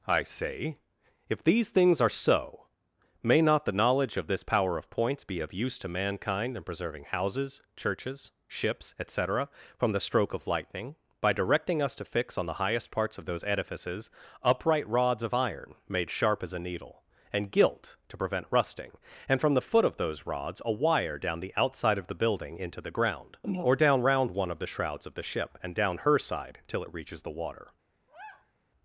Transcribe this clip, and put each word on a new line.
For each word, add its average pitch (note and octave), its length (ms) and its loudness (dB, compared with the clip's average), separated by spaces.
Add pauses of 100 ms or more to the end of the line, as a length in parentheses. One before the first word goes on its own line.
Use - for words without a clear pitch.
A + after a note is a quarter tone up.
"I E2 160 4
say, E2 560 -6 (500)
if - 140 -2
these G#3+ 260 4
things F3+ 320 6
are A2+ 80 6
so, - 580 0 (540)
may B2+ 200 6
not D#3 240 4
the G#2 60 0
knowledge B2 460 2
of E2+ 100 -4
this F#2+ 160 -2
power F#2+ 340 2
of D#2 120 -8
points A#2+ 340 -2
be F2+ 160 -6
of D#2 140 -4
use A#2 260 -4
to - 80 -8
mankind G2+ 720 -2
in F2 60 -10
preserving E2 420 -6
houses, G2+ 560 -4 (140)
churches, - 560 -6 (160)
ships, - 520 -4
et - 120 -8
cetera, G2+ 360 0 (300)
from A#2 140 2
the G2 80 0
stroke G#2+ 340 2
of F2+ 140 -6
lightning F#2+ 480 -4 (260)
by G#2 120 2
directing C#3+ 500 0
us C#3 120 -2
to - 100 -8
fix - 300 -2
on F2+ 120 -2
the E2 80 -4
highest G#2 340 -2
parts A2 300 -2
of E2+ 60 -14
those E2+ 180 -4
edifices F#2+ 680 -4 (320)
upright C3+ 480 2
rods A#2+ 340 2
of A2+ 120 -2
iron B2 400 -2 (120)
made F2+ 220 -2
sharp G#2+ 320 2
as F2+ 120 -6
a F2+ 60 -4
needle, F2 440 -8 (280)
and G#2 200 -2
gilt - 440 2 (140)
to - 80 -16
prevent F#2 320 -2
rusting, A2+ 420 0 (380)
and C3+ 100 4
from D3 140 4
the C3 80 4
foot A3+ 240 4
of G#2 120 0
those D#2+ 280 -2
rods D#2 400 -6
a A#2 60 0
wire G#2+ 480 0
down E2+ 220 -2
the F#2+ 140 -8
outside A2 440 2
of F#2 80 -10
the - 80 -6
building E2+ 420 0
into F2+ 240 -8
the F2 100 -8
ground, G#2 460 -2 (200)
or C3+ 180 4
down C#3 260 4
round C3 300 4
one F2+ 180 0
of E2+ 80 -4
the F2+ 100 -4
shrouds D#2 380 -4
of - 80 -12
the E2+ 100 -6
ship, - 380 -6
and F2+ 140 -8
down G2 240 0
her D3 180 4
side C#2+ 480 -4
till F#2 180 -4
it F2 80 -10
reaches E2 300 -10
the E2 100 -8
water? D#2 400 -8 (1120)